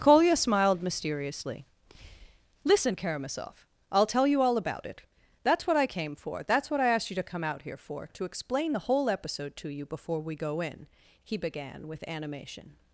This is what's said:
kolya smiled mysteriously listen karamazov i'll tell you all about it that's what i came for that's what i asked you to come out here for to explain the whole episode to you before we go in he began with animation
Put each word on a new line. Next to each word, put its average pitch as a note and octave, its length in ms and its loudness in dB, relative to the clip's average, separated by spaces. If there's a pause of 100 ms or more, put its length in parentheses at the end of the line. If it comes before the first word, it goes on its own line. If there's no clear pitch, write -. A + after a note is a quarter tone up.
kolya D#4+ 340 8
smiled G3 460 2
mysteriously D3 840 -6 (960)
listen C#4+ 320 4
karamazov - 720 -8 (240)
i'll G3+ 160 6
tell B3 180 4
you C#4+ 160 4
all B3 160 4
about D#3+ 260 -4
it - 200 -12 (400)
that's D#4 240 2
what E4 100 4
i C#4+ 80 4
came D#3 300 -6
for E3+ 260 -8
that's C4 300 0
what C#4+ 100 0
i B3+ 60 4
asked A3+ 240 0
you F#3+ 60 -8
to F#3 40 -2
come F3+ 220 -8
out D3 180 -4
here C#3 160 -10
for D3 360 -10
to F#3+ 120 -6
explain C#4+ 480 -4
the A3 160 0
whole C4+ 220 2
episode D3 480 -6
to D#3+ 100 -10
you C#3+ 160 -8
before D#3 380 -6
we D#3+ 140 -6
go D3+ 260 -4
in - 260 -8 (340)
he - 140 -4
began D3+ 500 -8
with D#3 220 -10
animation D3+ 680 -10 (160)